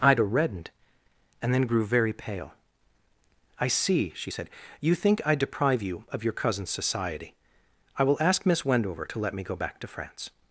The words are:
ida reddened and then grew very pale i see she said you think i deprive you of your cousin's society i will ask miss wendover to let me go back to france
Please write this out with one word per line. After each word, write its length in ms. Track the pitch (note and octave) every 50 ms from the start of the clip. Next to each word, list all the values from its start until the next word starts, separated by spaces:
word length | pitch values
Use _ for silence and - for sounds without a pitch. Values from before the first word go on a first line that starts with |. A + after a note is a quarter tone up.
ida 220 | B2+ C#3 C3+ A#2 A2
reddened 480 | G2 G#2+ C3+ E3 D3 G#2 F2 E2 - _ _ _ _ _ _ _ _ _ _ _ _ _ _
and 120 | - A#2+ B2+
then 140 | C3 C3
grew 180 | A#2 A#2 A2+ A2
very 280 | G2+ A#2+ A#2+ A2+ A2 G#2
pale 400 | - - - G#2 F2+ D#2 - - _ _ _ _ _ _ _ _ _ _ _ _ _ _ _ _ _ _ _ _ -
i 80 | -
see 460 | C3 - - - - F#3+ D3+ G#2 D#2+ -
she 160 | - - G2
said 200 | - - F2 - - - - - - -
you 160 | - D#3 F3
think 260 | - - G3+ G#3 - -
i 100 | D#3 D3+
deprive 460 | C#3+ C#3 - - - C#3+ C#3 C3 A#2
you 240 | G#2 F#2+ F2 E2+ - -
of 120 | - A#2 G#2
your 100 | A2+ G#2+
cousin's 360 | - - B2 G#2 G2+ F#2+ -
society 680 | - - - - - G#2 F#2 F2+ E2 D2+ - - _ _ _ _ _ _ _ _ _ _ _ _ _
i 60 | - C#3
will 140 | C3+ C#3+ -
ask 260 | D3+ F3 F#3 - -
miss 180 | F3+ F3 - -
wendover 420 | C3+ C3 A#2+ G#2+ G2 E2+ E2
to 160 | D#2 - - A2+
let 140 | G#2 G2
me 100 | - G2
go 140 | F#2 - F#2+
back 220 | E2 F2+ - - _
to 60 | -
france 440 | - - - D#2 - _ - - - _ _ _ _